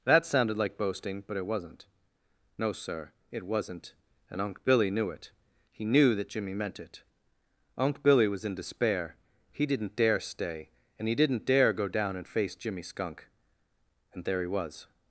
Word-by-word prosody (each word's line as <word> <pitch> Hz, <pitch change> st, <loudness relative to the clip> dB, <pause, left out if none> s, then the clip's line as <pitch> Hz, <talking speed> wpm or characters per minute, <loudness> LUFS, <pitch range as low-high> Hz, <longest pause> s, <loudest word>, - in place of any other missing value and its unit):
That 165 Hz, +1 st, +7 dB
sounded 125 Hz, -9 st, +2 dB
like 105 Hz, -3 st, -1 dB
boasting, 100 Hz, 0 st, -3 dB
but 105 Hz, -1 st, -5 dB
it 95 Hz, -, -3 dB
wasn't. 100 Hz, -5 st, -5 dB, 0.7 s
No, -, -, 0 dB
Sir, 75 Hz, -3 st, -8 dB, 0.2 s
it -, -, -6 dB
wasn't, 95 Hz, -3 st, -4 dB, 0.4 s
and 90 Hz, -, -5 dB
Unc' 100 Hz, -1 st, -5 dB
Billy 120 Hz, -6 st, +5 dB
knew 105 Hz, +2 st, 0 dB
it. -, -, -12 dB, 0.4 s
He 110 Hz, -, -8 dB
knew 130 Hz, +1 st, +7 dB
that 100 Hz, 0 st, -4 dB
Jimmy 100 Hz, -3 st, -5 dB
meant 100 Hz, -2 st, -4 dB
it. -, -, -15 dB, 0.7 s
Unc' 140 Hz, +3 st, 0 dB
Billy 135 Hz, -6 st, +8 dB
was 100 Hz, 0 st, -4 dB
in 105 Hz, -3 st, -3 dB
despair. -, -, -1 dB, 0.4 s
He 150 Hz, -, 0 dB
didn't 110 Hz, -8 st, -2 dB
dare 115 Hz, -2 st, +4 dB
stay, 80 Hz, -2 st, -6 dB, 0.3 s
and 110 Hz, -, -4 dB
he 115 Hz, -, +1 dB
didn't 135 Hz, -6 st, +3 dB
dare 135 Hz, 0 st, +6 dB
go 105 Hz, -2 st, -1 dB
down 100 Hz, 0 st, -1 dB
and 90 Hz, -1 st, -9 dB
face 100 Hz, -5 st, -1 dB
Jimmy 105 Hz, -7 st, -6 dB
Skunk, 85 Hz, -, -8 dB, 0.9 s
and 90 Hz, -, -11 dB
there 95 Hz, -1 st, 0 dB
he 90 Hz, -, -3 dB
was. 90 Hz, -5 st, -5 dB
105 Hz, 180 wpm, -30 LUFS, 95-115 Hz, 0.9 s, Billy